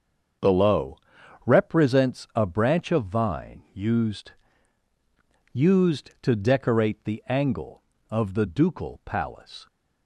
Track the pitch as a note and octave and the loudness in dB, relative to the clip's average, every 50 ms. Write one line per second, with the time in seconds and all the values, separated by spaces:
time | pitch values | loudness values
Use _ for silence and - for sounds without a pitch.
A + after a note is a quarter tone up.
0 | _ _ _ _ _ _ _ _ - G2+ F#2+ F2+ G2 G#2 G2+ D#2+ C2 C2+ - _ | _ _ _ _ _ _ _ _ 2 2 4 4 4 4 2 0 -2 -6 -12 _
1 | _ _ _ - - - - - - A2+ B2 F3+ - _ - E3 D#3 B2 B2 C3+ | _ _ _ -20 -20 -20 -20 -8 0 4 4 4 4 _ 0 2 2 4 4 2
2 | C3 B2+ - - - _ _ A#2 A2 F2+ E2+ G#2+ A2 B2+ D#3+ F3 - - F3+ D#3 | 2 0 -4 -8 -20 _ _ -2 -2 -2 0 0 0 2 0 -2 -2 -2 -2 -2
3 | A2 F#2 F#2 A2+ A2+ G#2 D#2+ C2 A#1 A1+ A#1+ F#2+ _ _ _ - G2 A2 A#2 A#2 | -2 -2 -2 -2 -2 -2 -4 -6 -10 -14 -20 -20 _ _ _ -6 -2 0 0 2
4 | A2+ A2 G2+ - - - - _ _ _ _ _ _ _ _ _ _ _ _ _ | 0 -2 -4 -8 -14 -20 -20 _ _ _ _ _ _ _ _ _ _ _ _ _
5 | _ _ _ _ _ _ _ _ _ _ _ A#2 C#3+ F3+ G3 F#3 F#3 F3 D3+ B2 | _ _ _ _ _ _ _ _ _ _ _ 0 2 4 4 4 4 2 0 -2
6 | _ - _ _ - C#3 B2 G#2 G2 B2 C3+ C3+ - B2+ A2+ A2+ A2 A2 G#2 _ | _ -18 _ _ -2 -2 -2 0 2 0 0 0 0 0 2 2 2 0 -2 _
7 | _ A2 G#2+ A2+ _ - B2 C#3 C#3+ C#3 G#2+ E2 C#2 B1 B1+ _ _ _ _ _ | _ -8 -8 -8 _ -4 -2 -2 0 -2 -2 -4 -8 -12 -16 _ _ _ _ _
8 | _ _ G#2+ A2+ A2+ G2 F#2 A2 G#2+ F2 D#2+ - D#3+ F#3+ - - E2 C2 - - | _ _ -4 -2 -2 -2 0 -2 -2 -2 2 0 0 0 0 -4 -10 -10 -10 -14
9 | _ - - F#2+ D2+ C2 A#1 - - - - - - _ _ _ _ _ _ _ | _ -6 -4 -4 -4 -6 -10 -18 -20 -20 -20 -20 -20 _ _ _ _ _ _ _
10 | _ | _